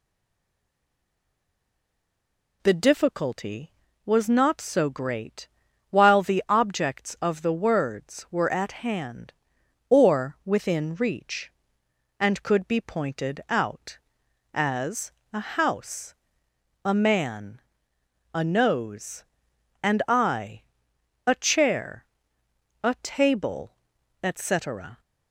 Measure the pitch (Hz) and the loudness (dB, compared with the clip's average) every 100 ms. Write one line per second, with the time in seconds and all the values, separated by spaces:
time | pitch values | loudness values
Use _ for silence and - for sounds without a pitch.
0 | _ _ _ _ _ _ _ _ _ _ | _ _ _ _ _ _ _ _ _ _
1 | _ _ _ _ _ _ _ _ _ _ | _ _ _ _ _ _ _ _ _ _
2 | _ _ _ _ _ _ 196 175 254 294 | _ _ _ _ _ _ 2 4 4 4
3 | 294 - 139 - 104 107 151 _ _ _ | 2 0 -6 -6 -10 -10 -12 _ _ _
4 | - 220 220 240 269 311 - 185 151 135 | 0 0 4 4 4 0 -4 0 0 -2
5 | 131 117 110 - - _ _ _ _ 196 | -6 -6 -8 -16 -20 _ _ _ _ 6
6 | 202 202 185 190 - 214 220 185 147 - | 8 6 4 -2 2 0 0 -2 -4 -4
7 | - - 170 156 165 165 214 220 131 107 | -16 -6 -4 -2 -2 0 2 2 0 -6
8 | _ - - 175 170 180 196 - 240 202 | _ -20 -8 -2 0 -2 -4 -6 -6 -6
9 | 127 120 117 _ _ _ _ _ _ 269 | -8 -12 -20 _ _ _ _ _ _ 6
10 | 220 139 131 - - 202 - 165 156 170 | 6 4 -2 -8 -4 -2 0 -2 -2 -2
11 | 240 131 - - - _ _ _ _ _ | -2 -4 -10 -12 -12 _ _ _ _ _
12 | _ _ 202 196 - 202 185 233 - 170 | _ _ 2 2 2 0 2 -4 -2 -6
13 | 139 - 135 139 - 226 117 - - - | -6 -4 -6 -6 -4 -2 -2 -6 -18 -20
14 | _ _ _ _ _ - 147 127 139 220 | _ _ _ _ _ -2 -2 -2 -4 -8
15 | - _ _ 208 - - 302 110 - - | -12 _ _ -10 -6 0 0 -2 -10 -14
16 | - _ _ _ _ _ _ _ 196 202 | -14 _ _ _ _ _ _ _ 0 2
17 | 214 208 135 107 101 113 _ _ _ _ | 4 2 -2 -8 -14 -18 _ _ _ _
18 | _ _ _ 165 160 190 247 143 110 104 | _ _ _ -4 0 2 2 0 -4 -12
19 | - - _ _ _ _ _ _ 202 208 | -14 -18 _ _ _ _ _ _ 0 0
20 | - 247 220 120 107 110 _ _ _ _ | 2 2 2 -2 -6 -16 _ _ _ _
21 | _ _ - 254 - - 285 147 - - | _ _ -2 -2 0 2 2 2 -6 -16
22 | _ _ _ _ _ _ _ _ 233 254 | _ _ _ _ _ _ _ _ -4 -4
23 | - - 277 240 131 73 - _ _ _ | -8 2 2 2 -2 -6 -12 _ _ _
24 | _ _ 185 - - 175 - 104 92 117 | _ _ -8 -6 -2 -2 -2 -10 -12 -20
25 | _ _ _ | _ _ _